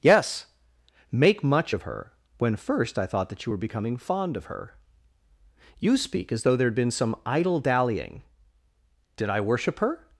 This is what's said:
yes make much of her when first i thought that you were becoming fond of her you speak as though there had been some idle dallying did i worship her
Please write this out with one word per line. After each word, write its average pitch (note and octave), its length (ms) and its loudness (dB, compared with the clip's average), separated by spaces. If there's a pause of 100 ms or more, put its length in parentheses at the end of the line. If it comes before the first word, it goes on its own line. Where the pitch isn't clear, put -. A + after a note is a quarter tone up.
yes F3 460 4 (640)
make C3 320 4
much C#3+ 320 2
of F2+ 100 -2
her G#1+ 300 -12 (260)
when A2+ 180 2
first - 420 -2
i F#2+ 80 0
thought F#2+ 240 -2
that - 160 -10
you A#2 60 -2
were G#2+ 60 -2
becoming A2 400 -4
fond F#3 400 -4
of E2 100 -10
her - 280 -14 (1040)
you B3 180 2
speak - 360 -4
as A2+ 100 -2
though B2+ 140 4
there B2+ 120 2
had A2+ 60 0
been A#2+ 160 2
some A#2 340 -2
idle E3 360 0
dallying B2 600 -2 (960)
did G#2+ 140 -4
i G#2 100 0
worship A#2+ 400 -2
her D4 260 -2 (140)